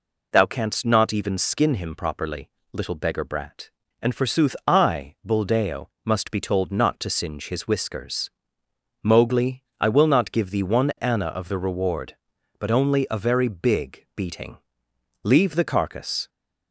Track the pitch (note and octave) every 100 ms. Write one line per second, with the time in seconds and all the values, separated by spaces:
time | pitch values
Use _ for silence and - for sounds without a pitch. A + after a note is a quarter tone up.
0 | _ _ _ G#2 F#2+ - A2 - A#2 A#2
1 | A2 G#2+ G2+ F#2+ - - D3+ A2 E2+ D2+
2 | E2+ - D#2+ D2+ - _ _ F#2+ F#2+ E2+
3 | E2+ D#2+ D2 D2 C#2+ - - _ _ _
4 | B2 - B2+ - C#3+ - - F3+ D3 D#2+
5 | C#2 _ F#2+ A2 G2 A2+ G2 C#2+ D2+ _
6 | A2+ A2 - G2+ - G2+ F2 G2 G#2+ -
7 | - - E2+ D2 - F2+ - G#2+ - C2+
8 | C2 - - _ _ _ _ _ _ _
9 | G#2+ A2+ A#2+ B2 B2+ B2+ _ _ A2 B2
10 | D#3 C3+ G#2+ A2+ F#2+ G2+ F#2 A#2 C#3 -
11 | B2+ A2+ E2+ - F2 F#2+ F#2 F2+ F#2 D#2+
12 | C2 _ _ _ _ _ G#2 A#2+ C#3 C#3
13 | C3 G#2+ A2 B2 B2 F2+ B2 F#2+ C2+ -
14 | _ - F2+ - - B2+ _ _ _ _
15 | _ _ G2+ C#3 F#3+ D#3 - C3 D#2 -
16 | - - - _ _ _ _